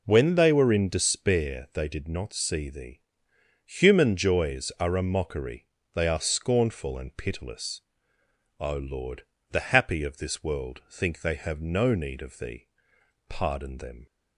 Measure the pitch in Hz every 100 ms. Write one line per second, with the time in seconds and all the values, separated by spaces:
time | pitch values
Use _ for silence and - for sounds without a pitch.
0 | - 110 165 175 165 147 131 104 98 90
1 | - - - 90 73 64 67 - 76 78
2 | 76 85 104 - - 80 71 71 62 64
3 | _ _ _ _ _ _ _ - 185 196
4 | 135 92 95 90 78 65 - - 87 92
5 | 92 92 87 78 64 58 _ _ _ -
6 | 82 80 - - - 123 113 - 71 65
7 | 64 - - - 64 55 - - _ _
8 | _ _ _ _ _ _ 73 73 67 67
9 | 64 60 _ _ _ 80 - 131 - 82
10 | 71 - 76 - 80 71 65 - _ -
11 | 90 78 85 76 - 76 82 87 127 104
12 | 71 65 64 - 62 58 _ _ _ _
13 | _ _ _ - 85 69 69 65 64 58
14 | 62 _ _